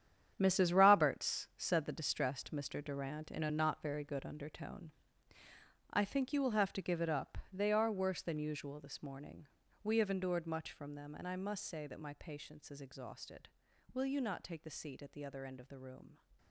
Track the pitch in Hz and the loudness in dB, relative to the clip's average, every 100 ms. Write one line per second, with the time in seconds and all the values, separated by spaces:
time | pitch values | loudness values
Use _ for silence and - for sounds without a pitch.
0 | _ _ _ - 190 - 175 180 196 196 | _ _ _ 4 4 6 6 10 10 10
1 | 151 - - - - - - 170 151 165 | 8 2 -4 -4 -8 -8 2 2 2 -4
2 | - - 131 135 - 147 139 147 147 139 | -4 0 0 0 -4 -4 -4 -6 -4 -4
3 | 135 151 156 156 156 151 156 - 151 147 | -4 -4 -6 -2 0 2 2 2 -2 -2
4 | 143 139 147 147 151 - 170 131 160 _ | -2 -4 -4 -6 -8 -6 -8 -8 -12 _
5 | _ _ _ - - - - _ _ - | _ _ _ -20 -20 -20 -20 _ _ -2
6 | 202 277 262 285 269 214 190 - 180 170 | 2 0 2 2 2 4 2 2 0 0
7 | 165 147 - - - 185 208 214 226 196 | 2 0 -2 -8 -8 0 4 4 4 2
8 | 190 180 - 151 151 151 143 147 147 - | 0 0 -2 -2 -2 -2 -6 -8 -10 -10
9 | 143 135 147 - 151 _ _ _ 208 226 | -8 -8 -10 -12 -16 _ _ _ 2 4
10 | 196 196 180 175 160 160 - - 147 147 | 4 2 2 0 0 -4 -4 -10 -10 -8
11 | 147 151 180 185 196 202 - 156 147 90 | -10 -8 -6 -4 -4 -4 -6 -6 -6 -6
12 | 147 - - 147 - 151 - 143 135 139 | -8 -8 -8 -8 -10 -14 -12 -12 -10 -8
13 | 117 117 - 76 - _ _ _ - 254 | -10 -10 -12 -14 -18 _ _ _ -8 -2
14 | 269 277 233 180 - 165 156 - 151 131 | 0 0 0 -4 -6 -8 -8 -8 -8 -8
15 | 143 147 143 139 135 131 131 135 131 127 | -10 -8 -8 -6 -8 -10 -12 -12 -10 -12
16 | - 147 _ - _ | -16 -20 _ -20 _